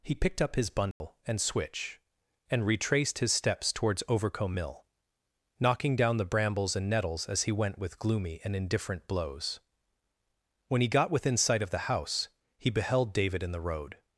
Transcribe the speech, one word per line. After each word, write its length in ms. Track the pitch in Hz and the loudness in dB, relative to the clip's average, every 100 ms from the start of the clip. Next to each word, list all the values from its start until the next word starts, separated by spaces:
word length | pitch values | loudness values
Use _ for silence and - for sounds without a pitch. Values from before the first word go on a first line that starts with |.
He 120 | - | -4
picked 260 | 143 185 - | 0 0 2
up 140 | 151 | 0
his 160 | - 110 | 0 0
bundle 440 | - 101 - 80 _ | 0 -2 -4 -12 _
and 140 | - 110 | -4 -2
switch, 600 | - 113 78 - - - _ _ _ _ _ | 0 -2 -2 -6 -10 -12 _ _ _ _ _
and 160 | 127 | 0
retraced 540 | 104 110 - 143 143 - | 2 2 2 2 0 0
his 120 | 117 | 0
steps 400 | - - 95 - | 2 0 0 -4
towards 320 | - 110 98 - | 0 0 0 0
Overcombe 480 | 113 104 - 98 | 0 0 -2 -2
Mill, 300 | 92 76 - _ _ _ _ _ _ _ _ | -2 -4 -8 _ _ _ _ _ _ _ _
knocking 380 | 123 123 147 127 | 2 2 0 4
down 200 | 117 117 | 4 2
the 80 | |
brambles 500 | 92 110 107 101 95 | 0 2 2 0 0
and 140 | 98 98 | 0 0
nettles 400 | 113 92 82 - | 0 0 -4 -4
as 140 | 104 | -2
he 80 | - | 0
went 280 | 104 104 - | 0 0 -2
with 200 | 92 - | -8 -2
gloomy 400 | 110 110 87 82 | 0 0 -2 -6
and 100 | 104 | -4
indifferent 520 | 98 92 110 - 92 - | -2 0 -2 -2 -8 -2
blows. 520 | 90 80 69 - - _ _ _ _ _ _ _ _ _ _ _ | -2 -2 -6 -8 -10 _ _ _ _ _ _ _ _ _ _ _
When 120 | 127 | 2
he 60 | 123 | 4
got 240 | 139 - | 4 4
within 260 | 151 143 120 | 2 2 2
sight 260 | - 113 | 2 2
of 80 | 98 | 0
the 180 | 90 - | -2 0
house 400 | 113 73 - - _ _ _ | -2 -2 -6 -6 _ _ _
he 120 | 127 | 0
beheld 440 | 107 - 131 120 | 0 2 0 2
David 300 | 101 98 92 | 0 0 0
in 100 | 87 | -4
the 80 | 87 | -4
road. 380 | 85 80 71 - _ | -4 -4 -6 -14 _